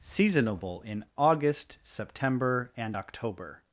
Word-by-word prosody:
Seasonable 110 Hz, -, +2 dB
in 105 Hz, -1 st, -8 dB
August, 150 Hz, 0 st, +3 dB
September, 125 Hz, -2 st, -1 dB
and 110 Hz, -3 st, -5 dB
October. 100 Hz, +1 st, -8 dB
125 Hz, 95 wpm, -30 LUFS, 105-145 Hz, -, August